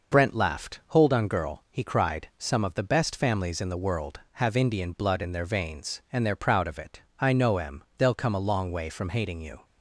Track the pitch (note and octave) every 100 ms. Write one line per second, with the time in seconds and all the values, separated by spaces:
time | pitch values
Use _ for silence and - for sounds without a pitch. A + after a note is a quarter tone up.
0 | _ C#3+ C3+ A2+ F#2 D2+ - - _ D#3+
1 | D3+ B2+ G#2 F#2+ D2+ D2+ _ - - A#2+
2 | E2+ D#2+ - _ - A#2+ G2 - G2+ D3
3 | D#3+ - C3+ G#2 F2+ E2+ F#2 F2+ F#2+ E2+
4 | D2 - _ - A#2+ A#2 C3 G#2 F2 F2+
5 | G2+ F#2 F2+ F2 F2 G#2 E2 D2+ - -
6 | _ B2+ A2+ G2 - G#2 E2 D2+ D2 -
7 | _ - C3+ C3 B2 F#2+ D2 D2+ _ -
8 | C3 A#2 A#2+ G2+ G2 G2 F#2 E2+ D#2+ -
9 | F#2+ A2+ G2 E2 D#2 G#1+ _ _